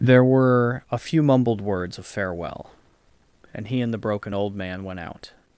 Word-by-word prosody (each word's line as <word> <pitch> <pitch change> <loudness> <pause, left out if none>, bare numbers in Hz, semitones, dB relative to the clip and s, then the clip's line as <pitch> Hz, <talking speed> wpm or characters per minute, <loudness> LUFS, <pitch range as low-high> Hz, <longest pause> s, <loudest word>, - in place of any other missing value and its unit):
There 125 0 +8
were 125 -1 +4
a 120 - -1
few 160 +6 0
mumbled 125 -7 +3
words 95 -3 -5
of 95 - -15
farewell 85 -6 -7 0.8
and 105 0 -11
he 130 0 -2
and 115 -1 -2
the 110 - -5
broken 105 -1 -5
old 100 0 -3
man 95 -1 -8
went 95 -2 -10
out. 85 - -14
105 Hz, 185 wpm, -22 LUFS, 95-125 Hz, 0.8 s, There